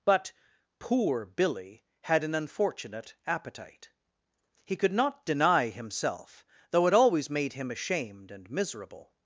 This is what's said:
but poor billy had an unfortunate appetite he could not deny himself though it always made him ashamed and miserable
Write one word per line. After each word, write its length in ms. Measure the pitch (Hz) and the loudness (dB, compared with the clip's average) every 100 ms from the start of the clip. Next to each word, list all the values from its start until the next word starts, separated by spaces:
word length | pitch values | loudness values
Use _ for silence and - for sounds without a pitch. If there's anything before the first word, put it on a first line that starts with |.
but 280 | - 190 - _ _ _ _ _ | 4 2 0 _ _ _ _ _
poor 460 | - 254 190 123 | -2 0 2 0
billy 580 | 101 - 185 104 92 107 _ _ | -4 0 0 0 -10 -20 _ _
had 220 | - 160 | 0 0
an 100 | 156 | 2
unfortunate 800 | 156 151 - 202 - 113 107 - - - | -4 -4 -2 -2 -2 -12 -12 -14 -12 -6
appetite 640 | 165 131 - 85 _ - _ _ _ _ _ _ _ | -6 -8 -14 -18 _ -20 _ _ _ _ _ _ _
he 100 | - | -8
could 180 | 196 190 | -2 0
not 320 | 196 285 277 | 2 -2 -2
deny 440 | - 143 160 170 117 | -4 2 4 4 2
himself 720 | 107 113 - 139 92 - - _ _ _ | -6 -10 -4 -4 -4 -14 -20 _ _ _
though 160 | 175 175 | 2 6
it 60 | |
always 360 | 202 254 165 139 | 6 6 4 -2
made 240 | 147 143 | -2 -2
him 160 | 135 131 | -4 -8
ashamed 640 | 113 - 180 113 101 95 | -6 -4 -4 -4 -12 -16
and 180 | 101 90 | -16 -8
miserable 640 | 143 202 113 95 90 - _ | -4 -4 -6 -14 -16 -20 _